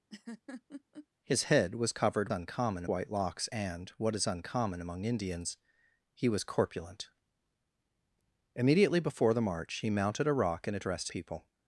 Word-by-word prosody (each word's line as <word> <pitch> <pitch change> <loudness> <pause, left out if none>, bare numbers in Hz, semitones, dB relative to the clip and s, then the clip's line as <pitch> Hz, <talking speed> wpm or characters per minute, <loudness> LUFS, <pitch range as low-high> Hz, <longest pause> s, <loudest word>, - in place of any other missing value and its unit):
His - - +3
head - - +4
was 115 -1 0
covered 105 -2 +1
uncommon 100 -1 -3
white 90 +3 -2
locks, 95 -4 -1
and, 95 -5 -6
what 110 -1 -1
is 100 - +2
uncommon 100 -1 -3
among 85 +3 -8
Indians, 95 -7 -3 0.6
he - - 0
was - - +1
corpulent. - - -3 1.5
Immediately 160 +8 +6
before 150 -8 +3
the 120 0 +1
march, 85 -6 -3
he 110 - -2
mounted 105 +7 +1
a 150 - +5
rock 100 - 0
and 105 - -2
addressed 100 - -3
people. - - -7
105 Hz, 140 wpm, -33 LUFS, 90-120 Hz, 1.5 s, Immediately